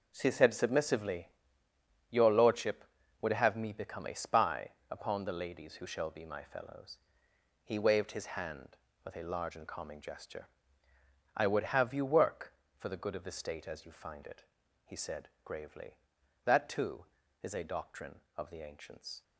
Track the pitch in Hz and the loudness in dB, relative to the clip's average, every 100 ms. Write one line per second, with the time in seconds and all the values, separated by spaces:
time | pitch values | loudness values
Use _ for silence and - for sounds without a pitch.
0 | _ - 135 - 123 110 113 139 147 120 | _ 0 0 6 6 6 2 2 2 0
1 | 101 87 - _ _ _ _ _ _ _ | 0 -6 -8 _ _ _ _ _ _ _
2 | _ 117 113 107 120 113 110 - - _ | _ 6 8 10 8 6 -4 -6 -14 _
3 | _ _ 107 107 117 110 110 107 101 107 | _ _ -2 4 4 2 -6 -6 -8 -8
4 | 82 - - 113 92 67 50 _ _ - | -8 -8 2 4 4 0 -8 _ _ -8
5 | 117 101 98 87 87 85 - - 92 - | -4 -4 -4 -4 -6 -8 -16 -12 -10 -6
6 | 80 78 80 71 69 - 50 - - - | -6 -6 -12 -12 -12 -14 -14 -16 -18 -20
7 | _ _ _ _ _ _ - 107 107 107 | _ _ _ _ _ _ -6 2 6 4
8 | 101 110 - - 85 71 - - _ _ | 2 -8 -8 -8 -8 -10 -14 -20 _ _
9 | - 92 85 87 85 82 78 - 76 76 | -12 -10 -6 -4 -6 -8 -12 -10 -12 -12
10 | 76 73 - - - _ _ _ _ _ | -12 -14 -14 -16 -16 _ _ _ _ _
11 | _ _ _ - 104 104 - 135 120 139 | _ _ _ 0 2 2 2 2 2 0
12 | 135 156 - - - _ _ _ 107 92 | 4 6 6 2 -18 _ _ _ -8 -4
13 | 104 90 92 - - 80 80 78 82 - | -4 -6 -8 -8 -6 -8 -8 -12 -14 -14
14 | 82 73 - - _ _ _ _ _ - | -14 -12 -14 -16 _ _ _ _ _ -10
15 | - 76 - _ - 80 76 - - _ | -6 -8 -10 _ -10 -10 -10 -14 -16 _
16 | _ _ _ _ - 143 - - 110 67 | _ _ _ _ 4 4 2 -4 -4 -6
17 | - _ _ _ - 98 82 87 - - | -16 _ _ _ -8 -6 -4 -6 -8 -14
18 | 71 80 _ - 76 82 76 73 - - | -14 -14 _ -10 -10 -10 -12 -14 -18 -16
19 | - - _ | -16 -16 _